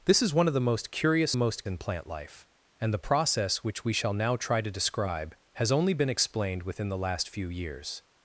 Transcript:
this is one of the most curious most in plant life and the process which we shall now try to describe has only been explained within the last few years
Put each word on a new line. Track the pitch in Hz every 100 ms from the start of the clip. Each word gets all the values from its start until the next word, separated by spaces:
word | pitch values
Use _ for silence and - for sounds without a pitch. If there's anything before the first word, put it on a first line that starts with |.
this | - 202
is | 220
one | 147 170
of |
the | 135
most | 123 113 -
curious | - 156 160 156
most | 127 117 - 101
in | 90
plant | - 87 -
life | 78 73 - - _ _ _
and | 113
the | 104 -
process | 143 160 - 95 -
which | 113 -
we | 117
shall | 107 110
now | 101 113 123
try | - 117
to | 107
describe | 98 - - 98 80 80 - _
has | - 113
only | 139 185
been | 151 139
explained | 120 - 110 98 92
within | 87 - 104
the | 95
last | 92 90 -
few | 107 90
years | 87 85 67 71 - _ _